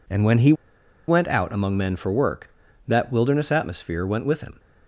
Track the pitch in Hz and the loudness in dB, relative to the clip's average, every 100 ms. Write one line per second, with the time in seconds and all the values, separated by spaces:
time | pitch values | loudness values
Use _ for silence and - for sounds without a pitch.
0 | - 101 104 117 135 156 _ _ _ _ | -4 0 2 6 6 4 _ _ _ _
1 | - 170 180 117 87 101 98 98 95 90 | 0 0 2 -2 -2 -2 -2 0 -2 -2
2 | 98 107 123 - - _ _ _ - 117 | -2 0 0 -4 -14 _ _ _ -2 -2
3 | 120 120 123 143 147 151 - 92 - 85 | 0 0 2 0 0 -4 -4 -10 -8 -6
4 | 95 107 - 160 - - _ _ | -4 -4 -2 -6 -8 -18 _ _